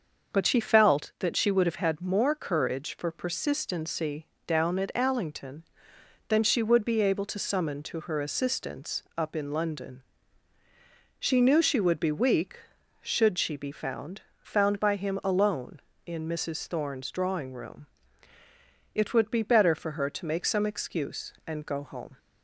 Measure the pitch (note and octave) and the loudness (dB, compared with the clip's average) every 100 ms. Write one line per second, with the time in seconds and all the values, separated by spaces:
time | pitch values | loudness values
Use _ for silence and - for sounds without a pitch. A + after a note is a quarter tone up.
0 | _ _ _ G3 F3+ A#3+ - A3 G#3+ D3 | _ _ _ 0 2 0 6 6 8 4
1 | - _ F3+ - G#3 F#3+ F3 - E3+ D#3+ | 0 _ -4 0 0 2 2 0 -2 -2
2 | F3+ F#3+ C4 D4+ - E3 B2+ C3 - - | 0 2 2 -2 -2 0 0 -2 -6 -6
3 | E3+ - F3 - - D4 - F3 D#3+ - | -6 -4 -8 -4 -2 -2 -2 -4 -4 -4
4 | D#3 D3 - _ - D#3+ E3 F#3 F#3+ - | -4 -4 -10 _ -2 0 2 0 -2 -2
5 | C4 C4 E3 - C3+ D3 - _ - - | 0 0 -4 -8 -12 -14 -18 _ -20 -20
6 | - _ _ A3 A3 A#3+ A3 A#3 G#3+ A3+ | -20 _ _ 2 2 0 4 4 4 2
7 | G3+ F#3+ G3+ - - F#3+ D#3+ C#3+ D3+ E3 | 2 2 -2 -6 -2 0 0 -4 -6 -10
8 | E3 D3+ D3 - B3+ - - C#3+ - - | -4 -4 -2 -2 -2 -2 -6 -10 -8 -8
9 | _ - D#3 D#3+ C#3+ D3 E3 D3 C3 C3 | _ -6 -4 -4 -2 -2 -2 -4 -8 -12
10 | _ _ _ _ _ _ _ _ _ _ | _ _ _ _ _ _ _ _ _ _
11 | _ _ - B3+ B3 D4+ - A#3+ F3+ D#3+ | _ _ 0 4 6 6 4 2 2 2
12 | D#3 D3+ C4 E3 F3+ - - _ _ _ | 0 2 2 2 0 -10 -20 _ _ _
13 | - - A3 F3+ - C#3+ C#3+ - C#3 C3 | -6 2 2 2 -4 -4 -6 -4 -6 -6
14 | C#3 G3 _ _ - G#3+ G3+ G#3 G#3 G3+ | -8 -12 _ _ -2 2 2 2 0 0
15 | G3 F#3+ F#3+ F#3 G#3 D3+ B2+ C#3+ _ _ | -2 -2 0 2 2 0 -6 -14 _ _
16 | - E3 D#3+ E3 - D#3 - E3 D3 C3+ | -8 -6 -4 -4 -4 -8 -4 -4 -4 -6
17 | - - F#3 F#3+ C3 B2+ A#2 - D3+ _ | -8 -4 -2 -2 -6 -8 -10 -12 -20 _
18 | _ _ - - - _ _ _ _ G#3+ | _ _ -20 -20 -20 _ _ _ _ -2
19 | G#3+ A#3 G#3+ A#3 A3 A#3 F#3 D#3 E3 D3 | 2 2 2 0 4 6 6 2 -4 -4
20 | C#3+ - D#3+ E3 - G#3 G#3 - - E3+ | -4 -4 -4 -2 -2 -2 -2 -4 -6 -4
21 | C#3 C3 - - - D#3 D3+ C#3+ C#3+ C3 | -4 -6 -14 -14 -8 -8 -4 -6 -6 -12
22 | - C3 _ _ | -12 -16 _ _